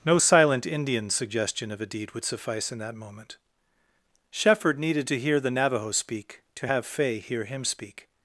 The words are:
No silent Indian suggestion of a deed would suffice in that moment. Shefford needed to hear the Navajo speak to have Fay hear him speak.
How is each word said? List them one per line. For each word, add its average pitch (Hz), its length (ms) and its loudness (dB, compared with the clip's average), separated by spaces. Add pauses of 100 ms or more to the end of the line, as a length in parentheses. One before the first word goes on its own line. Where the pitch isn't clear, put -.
No 165 140 6
silent 151 500 6
Indian 135 440 -2
suggestion 107 600 -4
of 104 100 -8
a 110 40 -4
deed 107 260 -8
would 117 120 -8
suffice 110 480 -6
in 120 60 -10
that 110 180 -10
moment. 110 420 -16 (920)
Shefford 165 500 4
needed 151 280 0
to 139 100 0
hear 147 220 2
the 131 100 0
Navajo 123 420 0
speak - 500 -6 (140)
to 127 120 -6
have 123 200 0
Fay 123 340 -2
hear 117 240 -6
him 131 200 -8
speak. - 440 -10 (160)